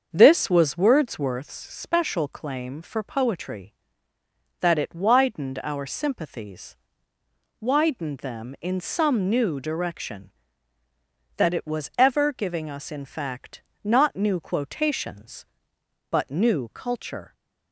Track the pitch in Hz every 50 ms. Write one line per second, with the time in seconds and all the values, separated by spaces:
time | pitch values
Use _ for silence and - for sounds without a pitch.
0 | _ _ - 160 214 285 339 - - - 180 170 160 143 - 170 185 220 262 294
1 | 277 - - - 143 131 123 123 143 - - - - - - - - - - 349
2 | 339 - - 180 151 143 - - - 147 131 127 123 127 131 156 170 - - 226
3 | 208 - - 277 254 240 190 - - - 120 101 87 - _ _ _ _ _ _
4 | _ _ _ _ _ _ _ _ _ _ _ _ - 175 165 151 143 - - 170
5 | 185 214 240 262 269 269 - - 139 131 131 - - 151 147 143 139 - - -
6 | - 294 262 - 165 - - 123 107 101 95 - - - - _ _ _ _ _
7 | _ _ _ _ _ _ _ _ _ _ _ _ 214 233 269 294 311 330 269 _
8 | 170 151 143 - - 135 117 113 113 123 139 _ - 180 185 185 - - - -
9 | 320 302 262 214 185 185 220 254 240 185 151 135 127 156 160 165 180 175 - -
10 | - - 113 95 98 98 _ _ _ _ _ _ _ _ _ _ _ _ _ _
11 | _ _ _ _ _ _ _ - 202 170 180 180 - 151 156 156 147 - _ -
12 | 262 269 254 294 294 294 269 - 214 180 170 165 156 151 143 143 - - 156 143
13 | 139 - - - 147 135 123 123 - - - - _ _ _ _ _ 208 226 247
14 | 294 - _ - 202 214 190 170 _ - - 151 143 _ - - 302 302 - -
15 | - - 101 101 113 - - - - _ _ _ _ _ _ _ _ _ _ _
16 | _ _ - 156 - _ 135 165 214 240 196 147 120 110 _ - - 247 247 -
17 | - - - 101 85 - _ _ _ _ _ _ _ _